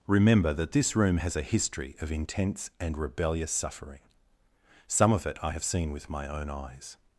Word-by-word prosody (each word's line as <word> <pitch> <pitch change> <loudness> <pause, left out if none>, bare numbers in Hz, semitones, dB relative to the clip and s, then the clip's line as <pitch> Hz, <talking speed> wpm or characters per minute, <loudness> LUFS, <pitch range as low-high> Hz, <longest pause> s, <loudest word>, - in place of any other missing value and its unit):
Remember 100 -5 +6
that 80 +2 -4
this 145 -5 +3
room 100 -5 +4
has 85 0 -2
a - - -2
history 70 +4 -2
of 80 -1 -6
intense 95 +6 -3
and 80 -4 -5
rebellious 80 +1 -3
suffering. 70 0 -4 0.9
Some 105 +1 +6
of 100 -8 0
it - - -5
I - - -2
have - - -5
seen 80 -5 -1
with 75 +1 -11
my 70 -2 -6
own 75 0 -7
eyes. 70 -1 -11
80 Hz, 185 wpm, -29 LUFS, 75-95 Hz, 0.9 s, Remember